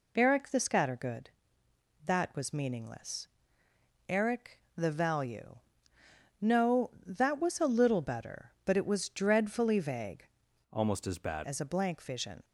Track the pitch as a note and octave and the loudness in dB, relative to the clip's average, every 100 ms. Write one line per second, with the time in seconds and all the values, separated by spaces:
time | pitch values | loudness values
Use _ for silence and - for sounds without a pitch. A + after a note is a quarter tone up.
0 | _ - B3 C#4 - C4 - G3+ C#3 B2 | _ 2 4 4 0 -2 2 2 2 -2
1 | B2 A#2 - _ _ _ _ _ _ _ | -6 -8 -12 _ _ _ _ _ _ _
2 | D3+ F3+ - - C3 D3+ C3+ A#2+ A2 - | -2 0 0 -4 -6 -4 -4 -4 -8 -14
3 | - - - _ _ _ _ _ _ _ | -12 -12 -12 _ _ _ _ _ _ _
4 | - F#3 A3+ A#3+ - - _ - E3 D3+ | -4 -2 0 -4 -10 -20 _ -2 -2 0
5 | E3 D3+ C3 G#2 - A#2 _ _ _ _ | 0 0 -2 -6 -12 -20 _ _ _ _
6 | - - _ _ G#3+ A#3 A#3 B3 A#3 - | -20 -20 _ _ 2 4 4 2 0 -8
7 | - F#3 C4 C#4+ E4+ - D4+ A#3 B3 G3+ | -14 0 0 2 -2 2 2 6 6 4
8 | C3+ A#2 - - - _ - F#3+ - G3+ | 0 -6 -8 -14 -16 _ 0 0 2 -2
9 | - - G3 G#3+ G#3+ - A3+ G#3+ D3 B2 | -4 -2 4 4 2 0 2 2 0 -4
10 | G2+ - - _ _ _ _ - G#2+ G2 | -6 -12 -20 _ _ _ _ 0 0 0
11 | G2+ F2 F#2 D#2 D#2 C#3 C#3+ F3+ F#3+ E3 | -4 -4 -4 -6 -6 -6 -4 -2 -2 -4
12 | - B2 A2 F2 - | -10 -8 -10 -12 -18